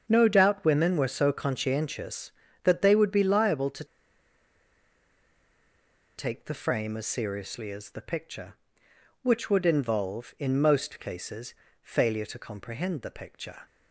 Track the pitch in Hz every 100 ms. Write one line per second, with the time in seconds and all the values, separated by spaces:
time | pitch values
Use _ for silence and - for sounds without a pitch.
0 | - 226 226 196 196 202 160 147 170 175
1 | 131 - 143 143 143 131 - 135 156 -
2 | 92 - - _ _ _ - 180 196 208
3 | 208 202 190 202 220 143 135 - 147 _
4 | _ _ _ _ _ _ _ _ _ _
5 | _ _ _ _ _ _ _ _ _ _
6 | _ - 135 120 - 147 - 117 107 110
7 | 107 - 107 101 95 - 107 101 - -
8 | - 165 - - 92 _ _ _ _ _
9 | _ _ 247 226 - 196 175 151 117 110
10 | 95 107 - _ 135 135 156 143 - -
11 | - 90 - 104 120 _ _ _ - -
12 | 117 110 107 - - 104 - 117 185 156
13 | 104 - 92 _ - - - _ _